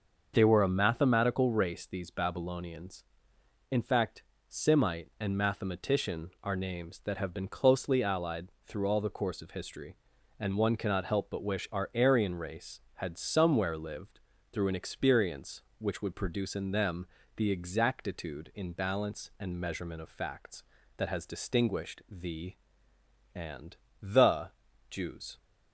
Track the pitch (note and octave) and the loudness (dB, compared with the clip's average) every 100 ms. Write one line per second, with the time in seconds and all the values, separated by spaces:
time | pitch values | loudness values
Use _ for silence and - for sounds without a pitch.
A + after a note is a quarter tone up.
0 | _ _ _ - A2 G#2+ F#2+ F#2 G#2 A#2 | _ _ _ 6 8 8 6 4 2 4
1 | C3+ A#2 A#2+ A#2+ B2+ A2 F#2 E2 - F#2 | 4 4 4 2 2 2 0 -2 -8 -8
2 | F2 - F2+ F2+ F2 F2 F2 D#2+ F#2 - | -6 -2 -2 -2 -4 -6 -8 -10 -14 -16
3 | _ _ _ _ _ _ _ B2+ - B2 | _ _ _ _ _ _ _ -2 2 2
4 | A2 - _ _ _ - - D#3 G2+ E2+ | 2 -4 _ _ _ 0 4 6 4 0
5 | D#2 _ G#2 G2 G2+ G2 F#2+ F2 - C3+ | -8 _ -2 2 0 0 -6 -6 0 0
6 | - E2 E2 _ G2 F#2+ F#2 F2+ E2+ - | 0 -6 -8 _ -4 -2 -2 -6 -8 -8
7 | - G2 G2 F#2 G2 - C3 C3 - C3 | -6 -4 -4 -4 -8 4 4 6 2 0
8 | G2+ F#2+ F2 E2+ F#2 _ - G#2+ G2 G#2+ | 2 -2 -2 -6 -8 _ -8 -2 0 0
9 | G2+ - F#2+ - E2+ F#2 - - D2+ - | 0 -2 -4 -4 -10 -10 -10 -12 -14 -16
10 | _ _ _ - G2+ G2 A2 A#2 G#2+ G2 | _ _ _ -6 -2 2 2 2 0 0
11 | F2+ G#2+ - - G2+ F#2+ - G2+ G2 A2+ | 0 -2 0 -6 -2 -4 -4 -4 -2 4
12 | B2+ C3 G2 F2 D#2 D#2+ - - - - | 4 6 2 -2 -6 -10 -14 -20 -20 -8
13 | F#2 E2+ - D#3 E3 C3 F2+ D#2+ D#2 D2 | -8 -6 -2 4 4 4 2 -2 -6 -8
14 | F#2+ _ _ _ _ - G2 F#2+ - - | -12 _ _ _ _ 0 0 0 -6 0
15 | C3+ B2 F#2+ C#2+ - - _ _ G#2+ - | 4 4 4 -4 -12 -18 _ _ -4 -2
16 | G2 - F#2 F#2+ F#2+ G2+ G2 G#2 G2+ E2+ | -6 -2 -4 -2 -4 -4 -2 0 0 -2
17 | F2+ _ _ - G#2 F#2 F2 G2+ A#2+ - | -8 _ _ -2 0 0 -2 0 0 0
18 | G2+ - E2+ D2 E2 - F2+ E2+ F#2+ G2 | -8 -6 -8 -8 -10 -10 -8 -4 -4 -2
19 | G#2 G#2 - _ F#2+ F2 E2+ E2 F2 E2 | -4 -8 -16 _ -6 -4 -4 -6 -8 -10
20 | D#2+ - E2+ C#2+ - - _ _ _ - | -12 -8 -8 -8 -16 -20 _ _ _ -8
21 | F#2 F2+ - - - A#2+ A#2+ F#2 E2 - | -4 -4 -8 -12 -2 0 2 -2 -6 -14
22 | - F#2 F2 D#2+ F2+ - _ _ _ _ | -16 -10 -8 -6 -10 -14 _ _ _ _
23 | _ _ _ F2+ D#2+ C2+ E2 - _ _ | _ _ _ -10 -10 -10 -14 -18 _ _
24 | G2 A#2 A2+ D#2+ E2 _ _ _ _ - | 2 6 6 4 -6 _ _ _ _ -6
25 | E2+ - - - _ _ _ | -6 -8 -16 -18 _ _ _